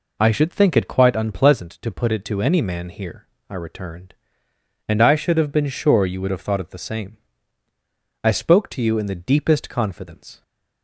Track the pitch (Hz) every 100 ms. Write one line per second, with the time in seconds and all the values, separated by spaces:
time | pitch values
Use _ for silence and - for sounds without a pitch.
0 | _ _ 113 107 156 - 202 131 - -
1 | 127 110 110 - 139 143 85 - 117 -
2 | 117 110 - 101 117 175 101 87 90 -
3 | 92 - _ _ _ 98 85 - 90 85
4 | 92 _ _ _ _ _ _ _ - 107
5 | 120 151 - 160 147 151 147 - 151 113
6 | 95 92 95 95 - 98 90 - - 110
7 | 98 110 _ _ _ _ _ _ _ _
8 | _ _ 113 110 - 180 - - 113 110
9 | 101 90 - 147 - 151 - - 104 90
10 | 92 82 - - _ _ _ _